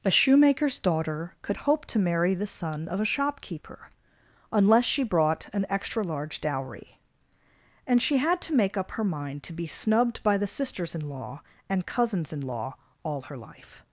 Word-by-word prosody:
A 195 Hz, -, +3 dB
shoemaker's 280 Hz, +4 st, +6 dB
daughter 160 Hz, -1 st, -1 dB
could 205 Hz, -, -3 dB
hope 295 Hz, +1 st, +1 dB
to 225 Hz, -, 0 dB
marry 175 Hz, -1 st, +2 dB
the 200 Hz, +3 st, -3 dB
son 160 Hz, -4 st, -5 dB
of 185 Hz, +5 st, -3 dB
a -, -, +1 dB
shopkeeper, 280 Hz, +5 st, -3 dB, 0.6 s
unless 220 Hz, +3 st, +6 dB
she 275 Hz, -, +3 dB
brought 160 Hz, -8 st, +1 dB
an 200 Hz, -1 st, 0 dB
extra 200 Hz, +2 st, -1 dB
large 155 Hz, -2 st, -4 dB
dowry; 135 Hz, -3 st, -5 dB, 0.9 s
and 245 Hz, -1 st, +4 dB
she 275 Hz, +1 st, +3 dB
had 345 Hz, +6 st, +1 dB
to 320 Hz, -, -2 dB
make 205 Hz, -5 st, +2 dB
up 190 Hz, -1 st, -3 dB
her 220 Hz, -, -3 dB
mind 145 Hz, -7 st, -3 dB
to 170 Hz, -, -8 dB
be 170 Hz, 0 st, -5 dB
snubbed 225 Hz, +7 st, +1 dB
by 210 Hz, -1 st, +4 dB
the 205 Hz, +1 st, -1 dB
sisters 190 Hz, -7 st, -3 dB
in 155 Hz, -3 st, -5 dB
law 135 Hz, 0 st, -8 dB, 0.3 s
and 190 Hz, -2 st, 0 dB
cousins 205 Hz, -, -1 dB
in 140 Hz, -3 st, -5 dB
law 120 Hz, +1 st, -5 dB, 0.3 s
all 150 Hz, -4 st, -4 dB
her 140 Hz, +1 st, -10 dB
life. 115 Hz, -, -16 dB
190 Hz, 180 wpm, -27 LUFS, 155-235 Hz, 0.9 s, shoemaker's